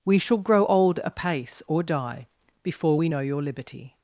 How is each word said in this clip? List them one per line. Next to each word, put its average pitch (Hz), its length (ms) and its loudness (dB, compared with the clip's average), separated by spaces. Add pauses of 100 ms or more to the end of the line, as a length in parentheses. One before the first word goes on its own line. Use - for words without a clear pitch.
We 294 140 4
shall - 200 2
grow 202 280 4
old 185 380 4
apace, - 640 -6
or 165 160 0
die 123 440 -6 (360)
Before 160 360 0
we 165 120 2
know 151 140 -2
your 143 200 -4
liberty. 127 520 -10 (100)